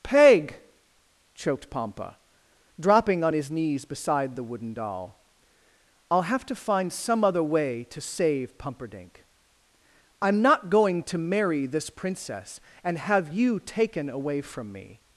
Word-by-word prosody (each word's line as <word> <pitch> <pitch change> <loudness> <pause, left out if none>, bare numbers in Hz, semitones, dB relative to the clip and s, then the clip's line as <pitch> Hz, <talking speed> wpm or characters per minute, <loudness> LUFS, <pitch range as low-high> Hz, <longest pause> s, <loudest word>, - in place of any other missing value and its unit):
"Peg," 285 +1 +7 0.7
choked - - -4
Pompa, - - -8 0.6
dropping 200 -1 +4
on 160 -1 +2
his 150 -2 -2
knees 155 -3 -2
beside 140 -3 -3
the 130 - -7
Wooden 115 -1 -10
Doll, 100 -5 -9 0.9
"I'll 175 +2 +4
have 260 +8 -2
to 260 - -6
find 195 -7 -1
some 220 +4 -1
other 185 -5 +3
way 145 -7 -1
to 135 +6 -15
save 145 -5 -2
Pumperdink. 115 -9 -14 1.0
I'm 200 +2 +3
not 265 - +5
going 195 -5 +4
to 180 - -5
marry 170 -4 0
this 155 +3 -4
Princess 185 -1 -9 0.2
and 175 -1 -2
have 190 -5 0
you 230 0 +1
taken 200 -10 -2
away 140 +1 -4
from 130 -7 -12
me. 95 +2 -18
160 Hz, 140 wpm, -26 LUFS, 135-195 Hz, 1.0 s, Peg